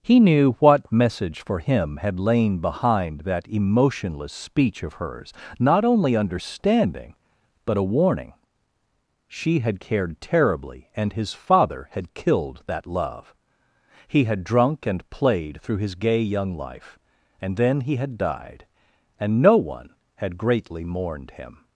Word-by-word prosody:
He 245 +1 +7
knew 150 - +7
what 145 +2 +6
message 110 -7 0
for - - -4
him 75 0 -1
had 100 +2 -4
lain 110 -1 +2
behind 90 -5 -1
that 90 -1 -4
emotionless 105 - 0
speech - - -1
of - - -9
hers, - - -10 0.3
not 145 - +4
only 210 - +3
understanding, 110 - -1 0.5
but 110 - -1
a 100 - +1
warning. 150 - 0 0.9
She 165 0 -1
had 110 -6 -3
cared 90 -8 -4
terribly, 60 0 -1
and 105 -1 -3
his 110 -4 -5
father - - +2
had - - -9
killed 65 -3 -1
that - - -7
love. - - -6 0.7
He 145 - +3
had 110 -6 -3
drunk 120 - +2
and 95 -5 -4
played 75 -3 -1
through 110 - -4
his 100 -2 -5
gay 115 +4 +1
young 100 -4 -3
life, 70 -5 -13 0.4
and 95 0 -5
then 125 +5 +2
he 145 +2 -2
had 130 -2 -6
died, - - -6 0.5
and 110 +3 +1
no 205 +8 +9
one 60 - -2 0.2
had 95 -3 -7
greatly 110 -7 -2
mourned 85 -6 -7
him. - - -18
105 Hz, 145 wpm, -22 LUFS, 90-125 Hz, 0.9 s, no